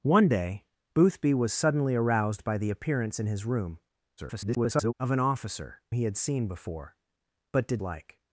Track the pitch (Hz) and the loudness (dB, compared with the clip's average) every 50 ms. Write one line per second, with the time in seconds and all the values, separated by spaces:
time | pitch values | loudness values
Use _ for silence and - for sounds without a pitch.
0 | - 135 170 208 214 165 120 95 87 87 95 104 _ _ _ _ _ _ _ 156 | 4 6 6 6 6 6 4 2 0 -2 -6 -8 _ _ _ _ _ _ _ 6
1 | 170 196 - - - 143 139 127 120 107 - - - 156 143 147 139 135 127 117 | 6 6 4 2 0 2 2 2 2 0 0 0 0 2 2 2 0 2 2 2
2 | 117 117 117 110 107 107 107 - - 113 107 104 107 104 101 _ - 160 147 127 | 2 4 2 2 2 0 -2 -4 -4 -4 -2 0 -2 -2 -4 _ -4 -2 -2 -2
3 | 113 107 - - 107 107 107 98 101 113 127 117 98 85 82 - _ _ _ _ | -2 -4 -4 -4 -4 -4 -4 -4 -2 -2 -2 -2 -2 -4 -8 -12 _ _ _ _
4 | _ _ _ - - - - 107 - 101 120 120 117 117 - 151 101 117 123 _ | _ _ _ -14 -10 -10 -8 -6 -4 -4 0 0 0 0 0 0 0 0 -2 _
5 | 127 123 135 131 127 135 135 - - 101 - - 78 60 - _ _ _ 113 120 | -2 -2 0 0 0 0 -2 -2 -6 -10 -10 -10 -12 -12 -14 _ _ _ -4 -2
6 | 117 107 101 - - - 143 131 117 98 90 - - 90 82 80 71 - _ _ | -2 -2 -2 -4 -4 -4 -2 -2 -2 -4 -6 -8 -8 -10 -10 -10 -12 -14 _ _
7 | _ _ _ _ _ _ _ _ _ _ - 135 117 - 127 104 95 90 85 80 | _ _ _ _ _ _ _ _ _ _ -2 -2 0 0 -4 -4 -4 -6 -8 -10
8 | - - _ _ _ _ | -12 -20 _ _ _ _